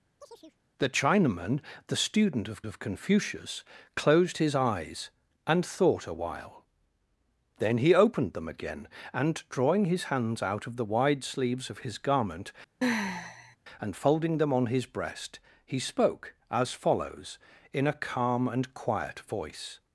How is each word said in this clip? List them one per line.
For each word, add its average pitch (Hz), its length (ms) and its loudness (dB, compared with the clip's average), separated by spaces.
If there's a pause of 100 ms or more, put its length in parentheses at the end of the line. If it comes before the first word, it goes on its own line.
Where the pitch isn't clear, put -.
(760)
The 135 120 -2
Chinaman, 135 720 2 (260)
the 135 80 -2
student 143 540 0
of 104 160 -12
of 104 140 -10
Confucius, - 840 -2 (320)
closed 165 420 4
his 151 160 2
eyes, 101 560 -2 (380)
and 170 180 4
thought 151 400 2
a 90 80 -8
while. 82 520 -8 (960)
Then 113 180 2
he 160 160 6
opened 180 400 4
them 80 120 -6
again, 76 440 -10 (240)
and 156 340 0
drawing 170 380 2
his 175 180 0
hands 117 380 -2
out 101 240 -2
of 117 100 -10
the 110 160 -4
wide 135 320 2
sleeves 127 460 -4
of 107 100 -10
his 113 180 -8
garment, 104 540 0 (1300)
and 104 160 -6
folding 160 440 2
them 147 160 0
on 127 140 2
his 120 200 0
breast, - 540 -8 (240)
he 131 160 -6
spoke - 540 -2 (140)
as 123 240 0
follows, 76 680 -2 (340)
in 143 160 0
a 143 120 -4
calm 123 460 0
and 123 260 -4
quiet 92 460 -4
voice. - 640 -10 (140)